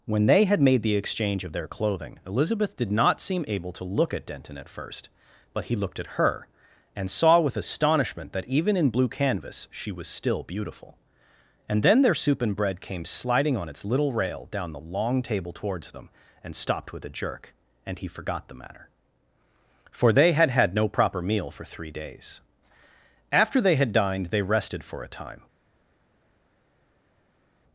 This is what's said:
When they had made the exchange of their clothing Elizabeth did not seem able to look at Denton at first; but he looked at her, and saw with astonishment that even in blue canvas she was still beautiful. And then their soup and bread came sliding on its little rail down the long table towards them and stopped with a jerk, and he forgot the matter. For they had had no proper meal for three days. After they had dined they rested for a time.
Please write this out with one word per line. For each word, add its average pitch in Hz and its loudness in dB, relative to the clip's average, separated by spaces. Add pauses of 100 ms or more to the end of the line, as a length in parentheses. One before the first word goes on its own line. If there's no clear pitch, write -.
When 107 4
they 170 6
had 185 2
made 131 6
the 107 2
exchange 101 -2
of 82 -8
their 82 -4
clothing 87 -4
Elizabeth 170 -2
did 104 -2
not 123 2
seem 180 -2
able 90 -4
to - -10
look 107 0
at 80 -6
Denton 71 -10
at 69 -12
first; - -12 (440)
but 104 -4
he 117 -2
looked 98 -4
at - -8
her, 113 0 (480)
and 95 -4
saw 165 6
with 143 0
astonishment 123 0
that 95 -4
even 165 0
in 151 4
blue 123 2
canvas - -2
she - -8
was 85 -6
still 101 -2
beautiful. - -8 (680)
And 107 2
then 214 8
their 220 6
soup - 2
and 107 0
bread 98 0
came 87 -8
sliding 127 0
on 87 -4
its 78 -10
little 131 0
rail 85 -2
down 90 -4
the 71 -10
long 104 -2
table 95 -2
towards 95 -6
them 62 -14 (340)
and 82 -8
stopped - -4
with 78 -10
a 73 -10
jerk, - -8 (320)
and 92 -6
he 92 -6
forgot 87 -6
the - -16
matter. - -18 (1000)
For 117 4
they 151 6
had 156 4
had 117 2
no 107 2
proper 104 0
meal 92 -2
for - -14
three 80 -12
days. 76 -10 (920)
After 185 4
they 180 6
had 131 2
dined 95 2
they 104 0
rested 95 0
for 69 -10
a - -12
time. 60 -12 (2250)